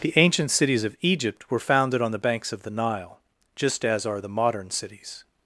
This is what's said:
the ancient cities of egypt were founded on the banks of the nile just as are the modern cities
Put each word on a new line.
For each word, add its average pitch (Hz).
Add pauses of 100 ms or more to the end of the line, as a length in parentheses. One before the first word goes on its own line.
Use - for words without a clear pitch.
the 151
ancient 165
cities 131
of 107
egypt 151
were 123
founded 131
on 113
the 110
banks 117
of 98
the 107
nile 107 (360)
just -
as 110
are 104
the 98
modern 104
cities - (200)